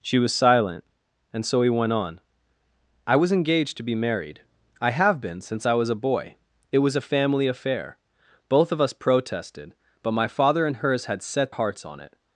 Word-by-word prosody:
She 130 - 0
was 120 -1 +2
silent, 120 -8 +4 0.5
and 110 0 -6
so 125 +2 +2
he 125 - +4
went 115 -1 +1
on. 95 -5 -4 0.8
"I 120 - +4
was 175 +7 +4
engaged 165 -6 +1
to 115 +1 -8
be - - -1
married. 110 -9 -3 0.4
I 120 - +3
have 185 +4 +3
been 90 -4 -9
since 110 +4 -6
I 120 - +4
was 115 0 +1
a 115 -1 -4
boy. 130 -2 -2 0.4
It 135 - +4
was 140 +1 +2
a 145 - -4
family 140 -1 +2
affair. 130 +1 -4 0.5
Both 160 +6 +4
of 165 - -2
us 135 -3 +2
protested, 125 - -2 0.3
but 115 - -2
my 115 0 +1
father 145 +6 +2
and 140 -5 -3
hers 130 +1 0
had 100 -2 -5
set 135 +5 -2
hearts 105 -3 -4
on 75 -1 -14
it. 75 - -20
125 Hz, 200 wpm, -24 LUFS, 115-140 Hz, 0.8 s, silent